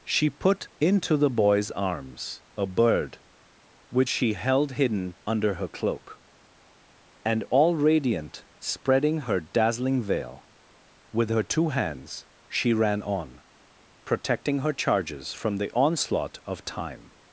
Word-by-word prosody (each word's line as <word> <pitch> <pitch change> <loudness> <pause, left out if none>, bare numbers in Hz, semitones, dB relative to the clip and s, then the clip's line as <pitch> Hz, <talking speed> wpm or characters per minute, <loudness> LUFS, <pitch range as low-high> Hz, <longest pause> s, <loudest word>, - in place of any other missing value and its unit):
She 150 - +2
put 190 +8 0
into 170 -1 +3
the 145 0 +4
boy's 105 -4 +3
arms 80 -10 -5
a 100 - 0
bird 115 +5 +2 0.7
which 130 0 +2
she 115 -4 +1
held 130 +3 +1
hidden 105 -10 -1
under 105 -2 +1
her - - -5
cloak - - -5 1.0
and, 110 0 0
all 155 +7 +5
radiant, 145 - +1
spreading 150 +4 +1
her 110 -9 -1
dazzling 120 +8 +1
veil 100 - -4 0.7
with 115 0 +1
her 110 -1 +2
two 160 +5 +1
hands, 80 - -4 0.2
she 120 - +1
ran 105 -2 +1
on, 90 -11 -5 0.6
protecting 140 -1 -1
her 155 +2 0
charges 80 - -1
from 105 -3 -3
the 100 0 -3
onslaught 145 +6 +1
of - - -8
Time. - - -8
115 Hz, 130 wpm, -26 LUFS, 100-140 Hz, 1.0 s, all